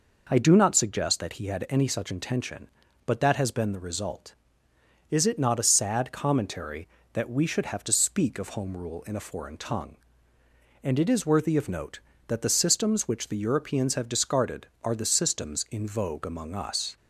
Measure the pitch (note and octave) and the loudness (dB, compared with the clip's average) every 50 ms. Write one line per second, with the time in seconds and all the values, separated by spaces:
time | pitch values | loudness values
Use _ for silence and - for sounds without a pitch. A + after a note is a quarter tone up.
0 | _ _ _ _ _ - C#3 B2+ A#2 D#3 E3+ G#3+ G#3 - - - A#2+ G#2 - G2+ | _ _ _ _ _ 2 2 6 8 10 10 10 8 8 6 2 2 2 -2 -2
1 | E2 E2+ - - F2 E2 - - G2+ F#2+ G2 F2+ - - C3+ C3+ C#3 B2+ - G#2+ | 0 0 -2 -2 -4 -8 -8 -6 -6 -4 -4 -4 -4 0 2 2 2 2 0 -4
2 | G2 - F#2+ F2+ - - B2 B2 - - - C#2 - _ _ _ _ _ _ _ | -4 -6 -6 -8 -4 -2 -2 -2 -2 -6 -10 -12 -16 _ _ _ _ _ _ _
3 | _ - A#2+ - C#3 C#3 C#3+ - C#3 A#2 - B2 A2+ G#2+ G2 F#2 F2+ F2+ E2 F2 | _ -2 0 4 4 4 4 4 0 0 0 0 -2 -2 -2 -4 -6 -6 -6 -4
4 | G#2 F2+ - - _ - - _ _ _ _ _ _ _ _ _ _ _ _ _ | -4 -4 -6 -8 _ -20 -20 _ _ _ _ _ _ _ _ _ _ _ _ _
5 | _ _ D#3 D#3 D3 A3+ A#3 - C#3 A#2+ A#2+ A2+ - - - - A2+ G2+ G#2+ A#2+ | _ _ 0 2 2 2 2 2 2 2 2 2 2 2 2 2 2 0 0 -2
6 | B2+ - - - - C#3+ C#3+ C3 G#2 F#2+ - F2+ D#2+ D2+ D2+ D#2 E2 _ _ _ | -2 -2 -6 -4 0 2 2 2 2 -2 -6 -10 -8 -8 -10 -10 -12 _ _ _
7 | _ _ _ A2+ A#2 B2 A#2+ C3+ D#3+ D#3+ - - - - - G2+ - - - - | _ _ _ -4 -4 -2 0 0 0 2 0 -2 -2 -2 -6 -6 -2 0 0 2
8 | - - _ G#3 E3 A2+ - - F#2+ - - A2 G2 F#2+ F#2 F2+ F2 E2 D#2+ - | 2 0 _ 2 0 0 0 -4 -8 -6 -6 -6 -6 -6 -6 -8 -8 -8 -8 -10
9 | - G#2+ G#2 G2+ - - - F2 D2 C#2 D#2+ - - - A#2+ F#2 C#2+ - - _ | -8 -6 -8 -8 -6 -8 -10 -8 -8 -10 -12 -12 -6 -4 -4 -4 -4 -8 -16 _
10 | _ _ _ _ _ _ _ _ _ _ _ _ _ _ _ _ - C#3+ C3 C3+ | _ _ _ _ _ _ _ _ _ _ _ _ _ _ _ _ -2 0 2 2
11 | E3 G#3 B3+ G#3+ - D3+ D#3 D#3 D3+ E3+ D#3 D3 C#3+ - F#2 D#2+ C#2+ - - - | 4 2 2 2 4 4 4 4 4 2 0 0 0 0 -6 -6 -6 -8 -12 -18
12 | _ _ _ _ _ - A#2 A2+ - A2+ - - - E3+ - - A3+ G#3+ A3 G#3 | _ _ _ _ _ -4 -4 -2 0 0 2 2 4 2 2 2 2 0 0 0
13 | - - A#2 - - - - G#2 G#2 A2 C3+ D3+ D3 - D3 C3+ C3 C3+ - C3 | 0 -2 -4 -4 -4 -6 -4 -2 0 0 0 0 -2 -2 0 0 0 0 0 -2
14 | A#2+ A#2 A#2+ A2+ - - - C3 A#2 F2 D#2 C2+ - - _ _ - A2+ A#2 A2 | -4 -2 -2 -2 0 2 2 2 2 0 -2 -10 -12 -20 _ _ -4 -4 -2 -2
15 | A2 - - - F3 D#3 - - - - - - - _ - G#2+ G#2+ G#2 G#2 A2+ | 0 0 0 2 2 0 -2 -2 -6 -6 -6 -6 -6 _ -4 -6 -4 -2 -2 -2
16 | G2+ F2 D2+ - - E2+ E2+ E2 D#2+ D#2 F#2 G2+ D2 - - - - - - _ | -2 -2 -4 -6 -6 -8 -8 -8 -8 -8 -6 -6 -6 -4 -4 -4 -4 -6 -10 _
17 | _ | _